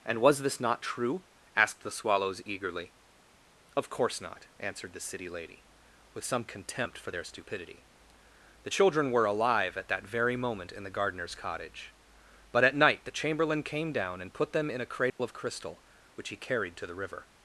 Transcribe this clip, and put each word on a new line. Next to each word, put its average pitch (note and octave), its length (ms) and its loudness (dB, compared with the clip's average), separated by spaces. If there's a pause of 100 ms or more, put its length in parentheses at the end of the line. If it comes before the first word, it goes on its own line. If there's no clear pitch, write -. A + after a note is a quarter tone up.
'And A2+ 180 0
was C3+ 180 8
this C3+ 200 -2
not A#2+ 220 2
true?' B2+ 420 -2 (320)
asked - 260 4
the G#2+ 100 -6
swallows G2 540 2
eagerly. F#2 480 -6 (800)
'Of C3+ 140 0
course - 300 0
not,' - 280 -12 (120)
answered F#2+ 340 -8
the F#2 60 -14
city F#2 300 -8
lady, E2+ 340 -12 (500)
with A2 100 -10
some A#2+ 200 -2
contempt A2 540 -8
for - 140 -8
their F2 140 -6
stupidity. - 640 -12 (800)
'The - 80 -8
children D3+ 420 4
were A#2 140 6
alive G#2 500 4
at F#2+ 120 -6
that F#2+ 200 -2
very A#2+ 280 0
moment A2+ 360 -4
in G2+ 120 -12
the G2 60 -10
gardener's F#2 460 -2
cottage; E2 600 -8 (560)
but A#2+ 120 6
at C3+ 120 6
night C#3+ 300 6
the - 60 -8
chamberlain D#3 520 0
came D#3 280 -4
down F#2 300 -2
and F#2 140 -10
put - 180 -2
them D3+ 160 0
in B2 120 -4
a A#2 120 -6
cradle B2+ 300 0
of A#2+ 100 -4
crystal, - 500 -8 (320)
which - 120 -10
he G#2+ 80 -8
carried G2 400 -2
to G2+ 100 -8
the F2 100 -10
river. - 320 -8 (160)